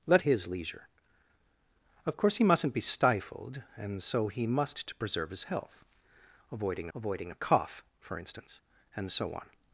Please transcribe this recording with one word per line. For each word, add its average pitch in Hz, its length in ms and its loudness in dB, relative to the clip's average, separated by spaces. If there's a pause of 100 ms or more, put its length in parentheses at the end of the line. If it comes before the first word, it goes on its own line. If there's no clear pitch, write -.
Let 175 160 6
his 110 300 2
leisure. 90 400 -6 (1160)
Of 156 100 -2
course 208 200 4
he 240 80 6
mustn't 165 300 6
be 120 60 0
stifled, 123 840 0 (140)
and 101 260 -6
so 110 260 0
he 120 180 -2
must 135 400 0
to - 100 -10
preserve 85 360 -4
his 95 140 -6
health, - 400 -8 (680)
avoiding 92 440 -4
avoiding 98 360 -4
a 85 60 -10
cough, - 480 0 (160)
for - 180 -8
instance, - 440 -12 (340)
and 95 160 -4
so 85 220 -4
on... - 160 -10 (240)